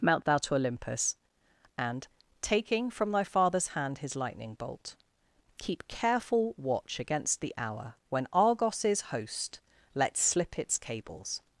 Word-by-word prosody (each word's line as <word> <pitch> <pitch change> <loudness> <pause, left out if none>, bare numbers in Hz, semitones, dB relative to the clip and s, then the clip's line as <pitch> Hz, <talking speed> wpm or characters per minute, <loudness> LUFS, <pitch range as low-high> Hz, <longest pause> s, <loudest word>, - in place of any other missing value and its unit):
Mount 165 -1 +4
thou 150 -1 +5
to 145 - 0
Olympus, 120 - +1 0.6
and 125 +1 -3 0.3
taking 225 +3 +2
from 215 -3 -1
thy 200 -1 +3
father's 185 -1 +3
hand 140 -3 -4
his 140 -2 -6
lightning 110 -4 -6
bolt, - - -10 0.6
keep - - -6
careful 230 -1 +2
watch 130 -1 -2
against 150 +4 0
the - - -5
hour 115 -1 -6
when 130 -1 -1
Argos' 220 0 +4
host 110 -2 -4 0.3
lets - - +2
slip - - +4
its - - +2
cables. 110 -2 -7
150 Hz, 135 wpm, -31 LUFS, -, 0.6 s, thou